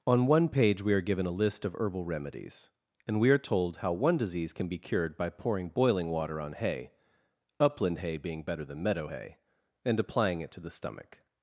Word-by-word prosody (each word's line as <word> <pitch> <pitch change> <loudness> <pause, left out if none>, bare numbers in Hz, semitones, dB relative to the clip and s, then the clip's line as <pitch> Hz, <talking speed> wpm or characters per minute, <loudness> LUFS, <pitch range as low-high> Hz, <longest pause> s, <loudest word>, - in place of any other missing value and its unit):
On 125 0 +6
one 160 +4 +6
page 110 -9 +4
we 105 0 +3
are 95 -3 +1
given 95 -2 +1
a 90 0 -4
list 105 0 0
of 100 -4 -3
herbal 95 -5 -3
remedies, 75 -4 -8 0.3
and 105 0 -1
we 120 +4 +6
are 140 - +9
told 90 - -1
how 90 -2 -1
one 155 - +3
disease 85 - -3
can 90 - -5
be 90 0 -6
cured 80 -1 -2
by 85 +1 -2
pouring 95 -4 -3
boiling 110 -5 +3
water 80 -1 -3
on 75 -1 -7
hay 65 -2 -4 0.7
(upland 145 - +2
hay 85 -3 -4
being 80 +1 -7
better 80 -1 -5
than 70 +2 -11
meadow 85 -7 -1
hay) - - -11 0.4
and 115 -3 +1
applying 105 -6 +1
it 80 -4 -9
to - - -14
the - - -10
stomach. - - -11
90 Hz, 210 wpm, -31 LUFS, 80-110 Hz, 0.7 s, are